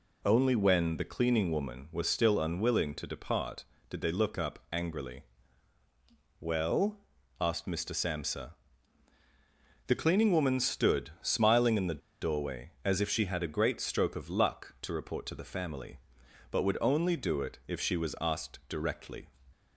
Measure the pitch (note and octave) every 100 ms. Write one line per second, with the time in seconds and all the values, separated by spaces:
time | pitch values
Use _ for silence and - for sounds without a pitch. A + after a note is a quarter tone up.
0 | _ _ G2+ A#2 C3 A#2+ G2 F2+ E2+ D#2
1 | E2 - B2 A#2+ F2+ D#2 C2+ B1 D2+ E2+
2 | E2 - A2+ G2+ D#2 F2 A#2 A2 D2+ D2
3 | C#2+ D#2 - A2 B1 G#1+ - _ _ E2+
4 | E2 F2+ G#2+ - D#2 - _ E2+ F2 D2+
5 | C2 B1+ - _ _ _ _ _ _ _
6 | _ _ _ _ D#2+ D#2+ E2 B2+ G#3 G#3
7 | _ _ _ _ E2+ E2 - E2+ - E2+
8 | F2 D2+ D2 C#2+ C2 - _ _ _ _
9 | _ _ _ _ _ _ _ _ - B2
10 | D#3+ F#3+ A3 E3+ C#3 B2+ - - G#2+ D2
11 | - - - - G#2+ A#2+ A#2+ A2 F2+ D2
12 | _ _ E2 D2+ D2 B1 B1+ _ G2 F#2+
13 | G2+ - F#2 F2+ E2+ G#2 A#2 A#2 - -
14 | F2+ E2+ D2+ G2 G2+ - - - - D#2+
15 | - D#2 - D2 D2 F#2+ F2 C#2+ A1 -
16 | _ - - - - F#2 F#2+ F#2+ A#2 D3
17 | F3 E3 G2 D2 C2+ - - F2 - F2
18 | D#2+ - E2 D#2 - - - E2 D#2+ D#2
19 | - A1+ G1+ _ - _ _